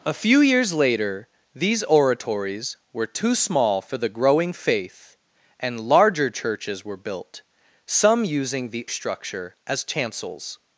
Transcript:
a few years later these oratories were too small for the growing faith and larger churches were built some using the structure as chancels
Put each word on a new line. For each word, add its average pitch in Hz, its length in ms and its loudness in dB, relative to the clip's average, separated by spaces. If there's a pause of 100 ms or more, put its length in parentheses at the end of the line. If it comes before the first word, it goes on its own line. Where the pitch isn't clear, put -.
a 151 120 -2
few 254 260 4
years 254 320 4
later 110 540 0 (260)
these 208 300 -2
oratories 117 920 0 (140)
were 113 140 -2
too 240 300 -2
small 117 480 2
for 131 160 -8
the 113 100 -2
growing 139 420 2
faith - 680 -4 (420)
and 120 280 -6
larger 151 440 4
churches 104 520 -6
were 101 140 -10
built - 460 -10 (420)
some 226 400 2
using 135 440 -4
the 117 180 -8
structure 92 680 -8 (100)
as 139 200 -4
chancels 107 720 -8 (200)